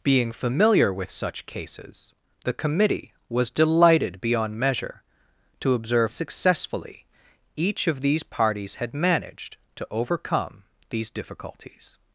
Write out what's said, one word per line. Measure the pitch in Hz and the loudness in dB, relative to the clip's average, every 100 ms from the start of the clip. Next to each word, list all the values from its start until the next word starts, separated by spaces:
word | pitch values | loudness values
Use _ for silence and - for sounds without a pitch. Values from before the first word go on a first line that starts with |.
Being | 139 135 117 | 4 2 2
familiar | - 123 135 220 202 110 | -2 -2 2 4 4 4
with | 95 95 | 0 -4
such | - 98 - | -4 -4 -8
cases, | - 101 82 - - - - _ _ _ | -10 -8 -6 -8 -8 -14 -14 _ _ _
the | - | -6
Committee | - 151 160 208 95 - _ _ | -2 -2 2 2 0 -6 _ _
was | 117 123 | -2 0
delighted | - 160 165 170 165 101 90 | 2 2 6 6 6 2 -4
beyond | 117 117 110 110 | -2 0 -2 -2
measure | 135 131 - - _ _ _ _ _ _ | -2 -2 -8 -12 _ _ _ _ _ _
to | 135 | 0
observe | 127 113 120 113 | 0 2 2 2
successfully | - 165 - 185 175 - 101 - - _ _ _ _ _ - | 0 -2 2 4 2 0 -6 -8 -16 _ _ _ _ _ -4
each | 180 208 - | -2 0 -2
of | 139 | 0
these | 139 156 | 0 0
parties | - - 110 104 98 - | -2 0 0 2 -6 -6
had | 120 | -6
managed | 139 175 151 87 - - - _ - | -2 0 0 -4 -14 -16 -16 _ -12
to | - | -6
overcome | 110 123 170 - 151 85 101 _ _ - | -4 -2 -4 0 -2 -2 -10 _ _ -8
these | 113 110 | -6 -4
difficulties. | 110 - - 85 - - _ - - _ | -6 -10 -10 -12 -14 -20 _ -14 -14 _